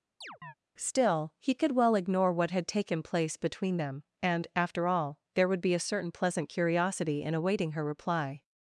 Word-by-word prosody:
Still, 165 -12 +2
he 265 -2 0
could 310 +2 +1
well 235 -3 +5
ignore 185 -1 +3
what 170 0 +1
had 180 -2 -1
taken 190 -6 -1
place 160 -2 -1
between 180 +3 -2
them, 145 -2 -5 0.2
and, 170 -2 +1
after 175 0 +1
all, 150 -5 0
there 185 0 +5
would 190 -2 0
be 180 -1 +2
a - - +1
certain 180 -1 -2
pleasant 175 -3 -1
curiosity 175 -3 0
in 155 +2 -2
awaiting 180 0 0
her 155 0 -3
reply. 150 -2 -3
175 Hz, 175 wpm, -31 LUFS, 160-185 Hz, 0.2 s, well